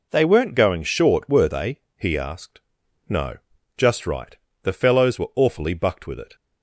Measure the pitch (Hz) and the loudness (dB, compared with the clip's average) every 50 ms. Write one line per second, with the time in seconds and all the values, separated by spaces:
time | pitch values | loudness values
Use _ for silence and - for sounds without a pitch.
0 | _ _ - 156 160 165 196 233 262 190 135 127 113 101 90 82 82 - - - | _ _ 0 0 2 4 4 2 2 0 2 2 2 2 2 -2 -4 -6 -2 2
1 | 170 143 92 78 - - 139 135 87 76 - 69 76 113 147 _ _ _ _ _ | 4 4 4 2 0 2 2 2 2 2 0 -4 -6 -6 -8 _ _ _ _ _
2 | - 90 78 71 67 69 80 82 - _ _ - _ _ _ _ _ _ _ _ | -4 -2 -2 -2 -4 -6 -10 -14 -16 _ _ -20 _ _ _ _ _ _ _ _
3 | _ _ 104 82 69 64 - - _ _ _ _ _ _ _ - 127 120 117 - | _ _ -4 -4 -4 -4 -10 -14 _ _ _ _ _ _ _ 2 2 2 2 0
4 | - 85 73 65 58 _ - _ _ _ _ _ _ 95 95 _ - 127 123 131 | -6 -6 -6 -8 -10 _ -20 _ _ _ _ _ _ -6 -4 _ 0 2 4 4
5 | 127 127 120 - 110 - _ 131 135 120 - - 76 82 90 82 - 92 - _ | 2 2 0 -4 -8 -6 _ 0 0 0 0 -4 -6 -6 -4 -2 -4 -4 -4 _
6 | - - 65 58 53 _ - _ _ _ _ _ | -14 -12 -12 -12 -14 _ -20 _ _ _ _ _